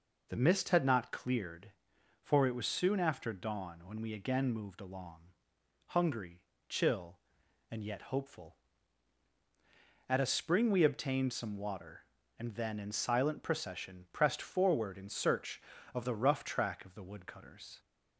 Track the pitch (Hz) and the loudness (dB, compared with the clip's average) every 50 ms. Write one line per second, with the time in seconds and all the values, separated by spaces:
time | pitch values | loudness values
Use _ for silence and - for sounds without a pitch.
0 | _ _ _ _ _ _ - 107 127 156 196 - - - - 175 135 135 131 127 | _ _ _ _ _ _ -2 4 4 4 4 4 2 4 4 4 6 6 4 4
1 | 120 - - - - 123 127 117 95 85 85 85 90 104 _ _ _ _ _ _ | 4 -2 -12 -6 -2 0 0 0 0 -4 -10 -12 -16 -20 _ _ _ _ _ _
2 | _ _ _ _ _ - 147 143 135 127 123 123 113 - - - 175 185 208 196 | _ _ _ _ _ 4 6 6 6 6 2 -2 -4 -4 -2 0 2 2 2 4
3 | 175 165 139 - - 120 104 90 - 110 107 101 92 87 85 85 87 90 107 110 | 2 0 0 0 -4 -6 -6 -2 -4 -2 -2 -2 -4 -6 -8 -12 -12 -10 -6 -6
4 | 110 113 110 104 92 131 127 131 139 131 117 110 104 101 90 - 101 90 95 95 | -4 -4 -6 -4 -2 0 0 2 2 0 0 -2 -4 -6 -8 -10 -12 -10 -10 -10
5 | 90 85 82 82 82 90 _ _ _ _ _ _ _ _ _ _ _ _ - 170 | -10 -10 -14 -16 -20 -20 _ _ _ _ _ _ _ _ _ _ _ _ 2 2
6 | 175 165 127 113 95 85 85 87 _ _ _ _ _ _ - - 175 151 120 95 | 2 2 0 -2 -8 -10 -14 -20 _ _ _ _ _ _ -2 2 2 2 2 2
7 | 87 85 92 _ _ _ _ _ _ _ _ _ _ _ 117 113 104 104 104 95 | -4 -12 -16 _ _ _ _ _ _ _ _ _ _ _ -8 -6 -4 -6 -6 -8
8 | - - 131 139 139 - - - 85 80 _ _ _ _ _ _ _ _ _ _ | -6 -2 -2 -2 -2 -4 -16 -16 -16 -16 _ _ _ _ _ _ _ _ _ _
9 | _ _ _ _ _ _ _ _ _ _ _ _ _ _ _ - - _ _ _ | _ _ _ _ _ _ _ _ _ _ _ _ _ _ _ -20 -20 _ _ _
10 | _ - 131 131 135 - - - - - 165 202 240 226 202 190 160 143 117 - | _ 0 2 2 2 2 0 -4 0 2 2 4 4 4 6 6 6 6 4 0
11 | - 139 131 135 131 127 - - - 107 104 98 104 104 98 90 85 80 78 - | -4 -2 0 2 0 0 0 -4 -6 -6 -6 -4 -4 -4 -4 -6 -8 -14 -18 -18
12 | _ _ _ _ _ _ _ - 117 117 104 120 113 110 107 104 101 101 101 - | _ _ _ _ _ _ _ -8 -8 -6 -4 -2 -2 -2 -2 -4 -4 -4 -4 -4
13 | - - 120 123 135 151 151 - - - 160 - - 101 90 - - - 92 90 | 0 2 4 4 4 2 0 -2 -2 -2 -2 -2 -2 -8 -8 -8 -10 -12 -14 -16
14 | 92 _ - - 156 151 - - - - - 185 185 190 165 120 107 98 90 98 | -18 _ 0 2 2 2 2 -2 -10 -6 0 2 4 4 4 2 0 -2 -4 -10
15 | 95 104 - - - 170 131 - - - - - - - - - - - - 127 | -10 -8 -8 0 2 2 2 2 -2 -10 -10 -10 -14 -20 -20 -20 -20 -6 -6 -4
16 | 110 127 117 104 117 139 151 - - - - - 110 98 90 - - 92 - 107 | -2 -2 -2 2 4 4 4 2 -4 -4 0 0 0 0 -2 -8 -14 -14 -12 -12
17 | 95 90 104 98 90 - - 98 - 67 85 104 - - - - _ _ _ _ | -10 -10 -10 -10 -12 -14 -16 -16 -18 -18 -18 -18 -18 -18 -18 -20 _ _ _ _
18 | _ _ _ | _ _ _